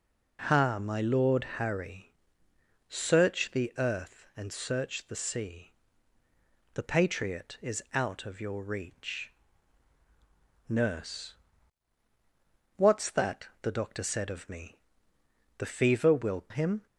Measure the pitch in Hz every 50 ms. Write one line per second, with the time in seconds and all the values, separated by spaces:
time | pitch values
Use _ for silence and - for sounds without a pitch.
0 | _ _ _ _ _ _ _ - - - 151 143 139 127 113 101 101 104 107 107
1 | 110 113 127 131 131 131 131 127 123 - - - 117 113 104 95 90 104 98 95
2 | 95 _ _ _ _ _ _ _ _ _ _ _ _ _ _ _ _ _ - -
3 | - - 165 160 180 185 - - - - - 131 123 117 - - 131 123 107 92
4 | 92 - - - - _ _ - 101 98 - - - - 127 127 135 - - -
5 | - _ 110 - - - - 120 107 90 85 85 85 _ _ _ _ _ _ _
6 | _ _ _ _ _ _ _ _ _ _ _ _ _ _ _ - - - - 165
7 | 180 180 - - 110 98 90 85 - - - - - 131 107 - - _ - 135
8 | 131 107 95 - - 107 92 - 113 101 101 101 98 101 104 101 85 92 - _
9 | - - - - - - _ _ _ _ _ _ _ _ _ _ _ _ _ _
10 | _ _ _ _ _ _ _ _ _ _ _ _ _ - 117 113 120 107 87 80
11 | - - - - - - - _ _ _ _ _ _ _ _ _ _ _ _ _
12 | _ _ _ _ _ _ _ _ _ _ _ _ _ _ _ - 185 208 208 -
13 | - - - - 185 196 151 _ - - _ _ - 113 98 117 104 - _ -
14 | 95 - - 113 98 95 95 85 - - 90 82 85 80 - _ _ _ _ _
15 | _ _ _ _ _ _ _ _ _ _ _ - - - - - 127 123 123 117
16 | - 160 156 135 120 107 95 90 - _ - 143 156 175 202 214 - _ _